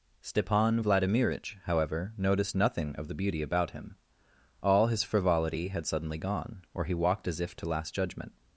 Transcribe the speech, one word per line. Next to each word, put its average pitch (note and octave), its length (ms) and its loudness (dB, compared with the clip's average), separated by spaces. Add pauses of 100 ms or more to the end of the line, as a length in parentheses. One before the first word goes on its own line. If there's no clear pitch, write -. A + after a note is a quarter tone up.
(200)
Stepan A2 600 2
Vladimirych, G2 800 2
however, E2 540 0
noticed G2 380 2
nothing D#2+ 400 0
of D2+ 120 -6
the E2 60 -6
beauty E2 280 -2
about E2+ 300 0
him. - 240 -12 (680)
All G2 260 4
his A2+ 160 0
frivolity E2+ 640 2
had F#2+ 180 -4
suddenly D#2+ 320 -4
gone, F#2 440 -6 (120)
or F2+ 100 -4
he F2 100 -2
walked F2 340 0
as E2 120 -4
if F2 180 -4
to E2+ 100 -6
Last D#2 260 -4
Judgment. - 380 -4 (240)